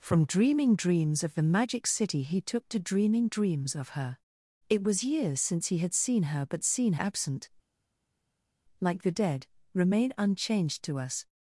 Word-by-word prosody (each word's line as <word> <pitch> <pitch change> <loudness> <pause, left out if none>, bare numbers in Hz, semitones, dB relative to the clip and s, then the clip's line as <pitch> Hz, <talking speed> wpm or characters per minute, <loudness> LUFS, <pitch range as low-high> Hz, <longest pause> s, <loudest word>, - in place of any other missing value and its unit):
From 165 -3 +3
dreaming 245 - +4
dreams 165 -4 +1
of 165 -3 -4
the 160 - 0
Magic 230 +8 +1
City 175 - +1
he 180 +8 -2
took 235 +7 -4
to 225 - -2
dreaming 215 +5 +2
dreams 170 -11 -1
of 135 -3 -8
her. 130 -3 -7 0.5
It 215 -2 +2
was 210 -1 +2
years 255 - -1
since 170 -2 0
he 180 -4 -1
had 175 0 -2
seen 210 - +2
her, 140 -2 -3
but 170 - -5
seen 220 - +2
absent, 155 -7 -3 1.3
like 180 0 -1
the 185 - +1
dead, 165 -8 -2 0.3
remain 205 +8 +3
unchanged 200 -4 0
to 145 -4 -4
us. 130 0 -5
185 Hz, 170 wpm, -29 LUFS, 155-215 Hz, 1.3 s, dreaming